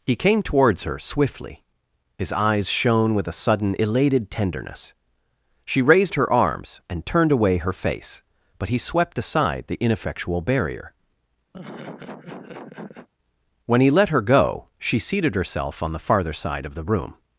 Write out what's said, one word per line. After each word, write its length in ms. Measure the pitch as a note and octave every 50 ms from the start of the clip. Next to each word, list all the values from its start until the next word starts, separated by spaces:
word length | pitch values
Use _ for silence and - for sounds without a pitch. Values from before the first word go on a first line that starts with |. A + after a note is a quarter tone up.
| _
He 120 | - B2
came 260 | - - F#3 A3 G#3+
towards 400 | F#3+ - - C#3 C3+ A#2+ F#2 -
her 160 | - D#2+ C2+
swiftly; 640 | C#2 - - - C#3 C#3+ C3 - - C2+ A1+ - _ _ _ _ _ _ _ _ _ _ _ _
his 140 | - G2 -
eyes 360 | - E2 G#2 G#2+ G#2+ G#2 G2
shone 460 | - - - - B2 A2+ A2+ A2 A2 A2
with 140 | G#2 F2
a 160 | - - - -
sudden 320 | A#2+ G#2+ G2+ G#2+ G2 G2
elated 560 | - A2 G#2 A2 B2+ C#3+ C#3+ C3+ C3 G#2+ -
tenderness. 640 | - - G#2 F2+ D#2 C2+ G#1 G1+ - - - - _ _ _ _ _ _ _ _ _ _ _ _ _ _ _
She 200 | - - C#3 B2
raised 320 | C3+ E3 F#3+ G3+ E3+ -
her 160 | D3 B2+ - -
arms 480 | B2 G#2 D#2+ A#1 G1+ G1+ - - - _ -
and 160 | F2+ E2 -
turned 260 | - - E3+ E3 D#3
away 260 | D3 A#2+ G#2+ F#2+ F#2
her 160 | F2 D#2+ F#2 F2+
face, 500 | - - F#2+ B1+ - - - - - _ _ _ _ _ _ _
but 120 | _ G2+ F2+
he 100 | A#2+ A#2+
swept 400 | - - - E3+ E3+ E3+ _ -
aside 460 | - - - D#3+ C#3+ F2+ C#2 C2 -
the 100 | - F2
ineffectual 640 | - - A#2 A2 - - E2+ D2+ - - F2+ F2 F2
barrier. 540 | E2 B2 C3 C3+ F#2 C#2+ B1+ A1 - - _ _ _ _ _ _ _ _ _ _ _ _ _ F#3 - - - - - - - - - - - - - - - - - - - - - - - - - - - - - _ _ _ _ _ _ _ _ _ _ _ _
When 140 | - A#2 B2
he 120 | C3 C#3
let 160 | C#3 F#3 G#3 F3
her 120 | D#3+ C3
go 460 | G2+ G#2+ C3 C3+ D#2+ B1 G1+ G1+ - _ _ _
she 180 | - - - A2+
seated 380 | - - G3 G3+ E3+ C#3 F#2+
herself 440 | G2 F2 - - D#2 C#2 C#2 - -
on 120 | F2 D#2+
the 120 | D#2+ D#2+ -
farther 300 | - A2+ G2+ E2+ D#2 D2+
side 320 | - - E2 C#2+ C#2+ C2+
of 80 | D2+ C#2+
the 100 | E2 D#2+
room. 300 | F2 A2 F#2 C2 - - _ _ _ _